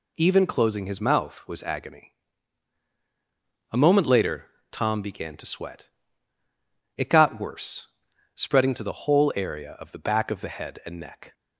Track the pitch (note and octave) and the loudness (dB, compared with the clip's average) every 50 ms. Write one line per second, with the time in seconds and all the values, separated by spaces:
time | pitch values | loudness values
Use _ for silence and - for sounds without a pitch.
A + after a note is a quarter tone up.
0 | _ _ _ - D#3+ F3+ F3+ F#3+ F#3+ - - - A#2 A2 G#2 G#2 G2 F#2+ G2+ F#2 | _ _ _ 2 2 4 6 4 4 4 2 2 2 2 2 -2 -4 -6 -6 -2
1 | G#2 B2 D3 B2+ D#2 - - - - - F2 E2 - E2+ D#2 D2+ - D2+ D2+ - | 0 2 2 2 0 -4 -12 -18 -12 -10 -10 -8 -6 -6 -6 -6 -8 -14 -18 -18
2 | - _ _ _ _ _ _ _ _ _ _ _ _ _ _ _ _ _ _ _ | -20 _ _ _ _ _ _ _ _ _ _ _ _ _ _ _ _ _ _ _
3 | _ _ _ _ _ _ _ _ _ _ _ _ _ _ - A#2+ C#3 E3 G3 G3+ | _ _ _ _ _ _ _ _ _ _ _ _ _ _ 0 4 4 6 4 4
4 | D3+ A#2+ B2+ A#2 G2 F2 D#2 D2 - _ _ _ _ _ - - A2+ A2 A2 G#2+ | 4 4 4 4 4 0 -4 -6 -10 _ _ _ _ _ -6 -4 -2 -2 -2 -2
5 | G2 G#2 F#2 - E2 D#2+ D2+ - - - - - F2 C2+ - - - _ _ _ | -4 -8 -10 -10 -12 -12 -10 -10 -10 -10 -8 -8 -10 -12 -12 -18 -20 _ _ _
6 | _ _ _ _ _ _ _ _ _ _ _ _ _ _ _ _ _ _ _ - | _ _ _ _ _ _ _ _ _ _ _ _ _ _ _ _ _ _ _ -8
7 | C3 - - D#3+ D#3 - C3 G#2+ G#2 D#2 - - - - - - - _ _ _ | -2 4 6 6 6 6 2 -6 -8 -8 -8 -8 -6 -6 -6 -6 -8 _ _ _
8 | _ _ _ _ _ _ _ - - - - C3+ C3 C3+ B2 - G#2+ G2+ F2+ - | _ _ _ _ _ _ _ -8 -4 2 4 4 4 4 -2 -2 -6 -8 -8 -6
9 | - - D3 C#3+ D3 D3 - G2+ F#2+ E2+ D#2 D2+ D2 C#2+ - - - - - D#2+ | 0 2 4 4 4 2 0 -2 -4 -4 -6 -8 -10 -12 -12 -14 -16 -14 -14 -8
10 | - - G#2+ A2 A2 - A2+ F#2 - F#2+ - - D#2+ C#2+ - - - F2 E2+ F2 | -4 0 0 0 0 -2 -4 -6 -6 -10 -8 -8 -10 -10 -10 -12 -14 -12 -10 -10
11 | E2 - - _ - - _ _ _ _ _ | -12 -12 -16 _ -20 -20 _ _ _ _ _